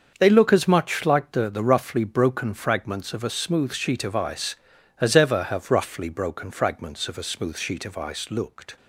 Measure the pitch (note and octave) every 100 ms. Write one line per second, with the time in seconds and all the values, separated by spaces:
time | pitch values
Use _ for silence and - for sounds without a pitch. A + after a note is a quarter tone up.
0 | _ _ F#3+ A3 A3 F#3+ F3+ F3+ - -
1 | D#3+ C#3+ - C3 G#2+ G#2 A2+ B2+ - A#2+
2 | G#2+ B2 B2+ B2+ A2+ G2 - A2 - G2
3 | - A2+ A2+ - - E3+ C3 - - B2
4 | G#2 G#2+ D#2+ D#2 - - _ _ _ _
5 | A#2 D#3 D3 G#2+ F2+ F#2+ - A#2 - -
6 | E2+ E2 F2+ - F#2+ - G#2+ - E2+ D2+
7 | - - - - F2 - - F2 G#2+ F2+
8 | D2+ D2+ - A2 G2 - - -